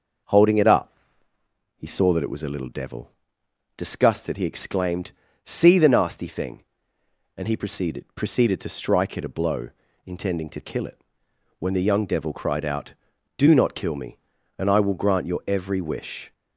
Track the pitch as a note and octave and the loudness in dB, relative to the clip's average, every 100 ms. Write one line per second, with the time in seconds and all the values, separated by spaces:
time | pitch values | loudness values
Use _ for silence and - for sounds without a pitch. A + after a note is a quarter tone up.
0 | _ _ _ G2+ G#2+ G#2+ G#2 F2+ - _ | _ _ _ 6 6 6 4 4 0 _
1 | _ _ _ _ _ _ _ _ - - | _ _ _ _ _ _ _ _ -8 2
2 | F#2 E2 D2+ C#2+ D2 C#2+ B1+ C#2 C2 A#1+ | 2 2 -2 -6 -8 -8 -8 -10 -10 -12
3 | - _ _ _ _ _ _ - - - | -14 _ _ _ _ _ _ -8 -6 4
4 | B2 G#2 - D#2+ F2 - - F#2+ F2+ F2 | 2 2 -6 -4 -4 -4 -4 -2 -2 -4
5 | F2+ _ _ _ - - E3+ F#3 D#3 A#2 | -6 _ _ _ -2 6 6 8 6 6
6 | F2 - E2 - C2+ A1+ _ _ _ _ | 2 -2 -8 -6 -8 -10 _ _ _ _
7 | _ _ _ - F#2+ A2 G2+ - F2 C2 | _ _ _ -10 -4 -4 -2 -2 -2 -4
8 | - - G#2 - A#2 F#2 - - - F#2+ | -14 -6 -2 2 2 0 -4 -8 0 2
9 | F#2+ - C#2+ D#2+ E2 C2+ A#1 _ _ _ | 0 -4 -8 -4 -2 -4 -8 _ _ _
10 | - F2+ G2 E2+ D#2 - - A#2+ C#2+ _ | -14 -6 -4 -4 -6 -10 -8 -6 -8 _
11 | _ _ _ _ _ _ F#2 F#2+ F#2+ G2+ | _ _ _ _ _ _ -2 0 0 0
12 | G2 E2+ D#2 - - D2 D2 C#2+ - _ | 0 -2 -4 -6 -4 -2 -2 -6 -8 _
13 | _ _ _ - D3 D3 G2 - F2+ C#2+ | _ _ _ 0 4 6 4 -2 -6 -6
14 | B1 - _ _ _ - F#2+ G2+ G2+ F2+ | -10 -14 _ _ _ -4 2 2 2 0
15 | G2+ F#2 D#2+ F2 - G2 F#2 F#2+ D#2 C2 | 0 0 -2 -6 -4 -4 -2 -6 -4 -6
16 | - - - _ _ | -8 -14 -16 _ _